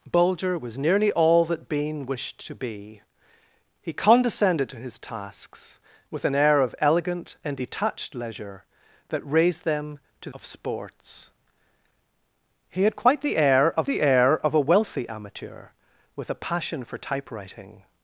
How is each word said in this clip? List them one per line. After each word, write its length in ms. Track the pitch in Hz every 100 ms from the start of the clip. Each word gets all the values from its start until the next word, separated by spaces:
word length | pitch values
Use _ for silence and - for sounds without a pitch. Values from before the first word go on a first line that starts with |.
| -
Bulger 480 | 175 175 180 185 175
was 200 | 123 117
nearly 340 | 147 196 214
all 340 | 175 160 170
that 240 | 160 170 -
Bean 360 | 147 151 156
wished 400 | 131 127 - - -
to 80 |
be. 460 | 120 123 104 104 107 _ _ _ _ _ _ _ _
He 120 | -
condescended 760 | 151 202 240 240 - 196 165 127
to 80 | 127
his 220 | 123 -
tasks 760 | - 113 101 - - - - - _ _ _
with 160 | 147
an 100 | 147
air 260 | 139 147 147
of 140 | 127 -
elegant 580 | 147 165 170 175 165 -
and 140 | 151 135
detached 580 | 127 - 208 - -
leisure 480 | 127 117 110 104 95 _ _ _ _ _
that 160 | 156
raised 380 | 147 156 175 170
them 360 | 165 151 151 147 _ _
to 80 | 135
of 120 | 131
sports. 840 | - - 139 110 104 _ - - - _ _ _ _ _ _ _ _ _ _ _ _ _ _
He 120 | 185
had 140 | 202 -
quite 240 | 240 285
the 160 | 285 175
air 360 | 143 131 156
of 160 | -
the 160 | 151 269
air 380 | 147 131 127 160
of 160 | 151
a 60 | 151
wealthy 480 | 139 185 220 - 123
amateur 600 | 110 104 - 107 101 101 _ _ _ _ -
with 140 | 131
a 40 |
passion 500 | 131 - 170 - 147
for 140 | 120 120
typewriting. 840 | - 139 - 110 95 - 98 101 _ _